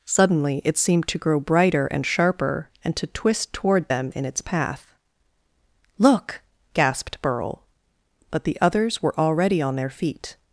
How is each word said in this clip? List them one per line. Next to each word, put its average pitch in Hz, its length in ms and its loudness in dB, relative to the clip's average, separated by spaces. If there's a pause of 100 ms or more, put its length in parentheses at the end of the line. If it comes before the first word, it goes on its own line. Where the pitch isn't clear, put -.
Suddenly 151 600 2
it 160 120 0
seemed 170 300 2
to - 100 -8
grow 156 220 0
brighter 160 480 2
and 139 180 -4
sharper 151 640 -2 (140)
and 165 140 -4
to 160 100 -6
twist - 460 -2
toward 196 360 0
them 131 280 -2
in 135 100 -6
its 131 160 -6
path. - 460 -4 (1120)
"Look!" 226 420 4 (320)
gasped - 480 0
Burl, 120 420 -4 (680)
but - 140 -4
the - 160 -2
others 214 420 0
were - 160 -2
already 160 420 2
on 135 160 -2
their 131 140 -4
feet. - 460 -6 (160)